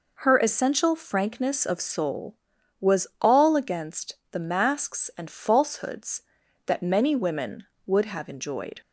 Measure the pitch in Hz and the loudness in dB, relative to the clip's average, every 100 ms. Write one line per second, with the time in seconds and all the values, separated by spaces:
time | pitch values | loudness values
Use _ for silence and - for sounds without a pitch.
0 | _ - 269 262 220 - 254 285 330 320 | _ 0 4 6 4 2 0 2 2 0
1 | - 196 208 220 262 277 - 175 - - | -2 -2 -2 -2 -4 -2 -4 -4 -4 -2
2 | 151 92 87 _ _ _ _ _ 190 190 | -2 -2 -8 _ _ _ _ _ 2 2
3 | - _ 220 269 311 302 - 175 156 - | 0 _ 4 6 6 4 0 -6 -6 -10
4 | - - _ 175 165 180 233 285 - - | -12 -16 _ -6 -2 0 0 0 -6 -10
5 | - - 165 - - 233 294 - - - | -12 -12 -14 -8 2 4 4 -4 -10 -10
6 | - - _ _ _ _ - 170 175 190 | -12 -12 _ _ _ _ -4 -2 0 0
7 | 277 277 180 151 117 - - _ - 196 | 2 0 -2 -4 -6 -10 -18 _ 0 0
8 | 214 185 - 139 147 127 85 - _ | 0 -6 -10 -10 -8 -6 -8 -12 _